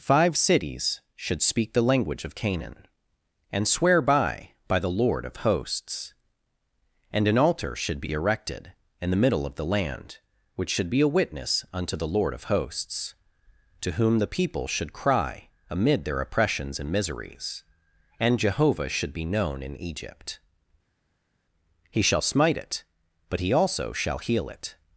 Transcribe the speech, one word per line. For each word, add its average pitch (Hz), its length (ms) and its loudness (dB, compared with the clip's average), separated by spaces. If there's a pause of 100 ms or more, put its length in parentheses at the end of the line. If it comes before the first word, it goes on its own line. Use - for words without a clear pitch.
Five 156 340 4
cities - 640 0 (140)
should - 280 -2
speak - 300 0
the 120 160 4
language 104 360 0
of - 160 -10
Canaan, 80 460 -4 (640)
and 101 160 0
swear 175 340 4
by 123 520 0 (140)
by 95 120 2
the 90 100 0
Lord 90 360 2
of 64 100 -8
Hosts; - 800 -2 (960)
and 107 140 2
an 107 100 4
altar 139 380 2
should 71 260 -4
be 78 100 -4
erected 92 640 -2 (260)
in 90 120 -2
the 92 100 4
middle 95 240 4
of 69 120 -6
the 78 80 -2
land 85 520 -4 (380)
which 92 160 -4
should 90 180 -2
be 123 120 2
a 151 60 6
witness 143 640 -2
unto 90 240 -4
the 80 120 -4
Lord 85 260 2
of 64 120 -12
Hosts, - 680 -4 (680)
to 95 100 -2
whom 113 260 4
the 104 160 0
people 151 320 -2
should - 260 -4
cry 85 580 0 (200)
amid 101 340 2
their 73 160 -2
oppressions 69 600 -2
and 71 120 -6
miseries; 80 720 -6 (560)
and 120 200 2
Jehovah 107 500 2
should - 240 -4
be 80 100 -4
known 82 380 -2
in 69 160 -8
Egypt. - 640 -10 (1500)
"He 110 120 2
shall - 260 2
smite 151 300 2
it, - 260 -10 (460)
but - 100 -2
he 92 140 0
also 98 400 0
shall 69 240 -4
heal 92 320 -2
it." - 260 -14 (200)